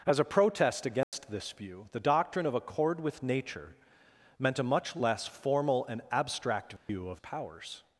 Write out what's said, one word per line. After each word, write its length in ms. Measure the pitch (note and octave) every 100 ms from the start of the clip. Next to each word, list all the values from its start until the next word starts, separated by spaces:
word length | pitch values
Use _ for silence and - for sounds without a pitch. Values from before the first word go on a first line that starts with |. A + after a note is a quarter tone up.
As 160 | - C#3+
a 60 |
protest 600 | C#3 - G#3 G#3 C#3 - C3+
against 420 | A2+ C3 - -
this 220 | G#2 -
view, 340 | - G2+ F#2 G#2
the 80 | B2
doctrine 480 | C#3+ D3 E3+ F#3 D#3+
of 80 |
accord 440 | A#2+ - - D#3 E3+
with 220 | D#3 -
nature 540 | B2+ C3 - - D2 - _ - - - - _
meant 180 | C3 C3
a 60 |
much 320 | B2 D3+ -
less 320 | E3+ A#2 G#2+ -
formal 580 | - C#3 C#3+ D3 B2+
and 160 | B2+ A#2 -
abstract 640 | B2+ C3+ - B2 G#2+ -
view 340 | G2+ - G2 F2+
of 140 | F2+
powers. 680 | - D3+ A2 D#2+ - - _